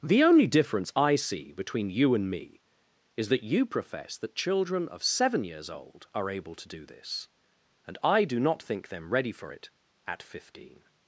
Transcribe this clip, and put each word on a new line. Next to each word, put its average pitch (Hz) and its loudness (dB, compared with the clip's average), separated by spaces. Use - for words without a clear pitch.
The 226 6
only 320 8
difference 117 2
I 147 6
see 82 -6
between 101 -4
you 123 4
and 101 0
me - -8
is 110 -4
that 127 2
you 175 0
profess - -8
that - -10
children 180 -4
of - -12
seven 247 0
years 78 -10
old - -16
are 98 -2
able 85 -8
to - -16
do 78 -14
this - -12
and 92 -12
I 208 4
do 131 0
not 156 0
think 101 -6
them 85 -8
ready 127 0
for 87 -14
it - -16
at 87 -8
fifteen. - -18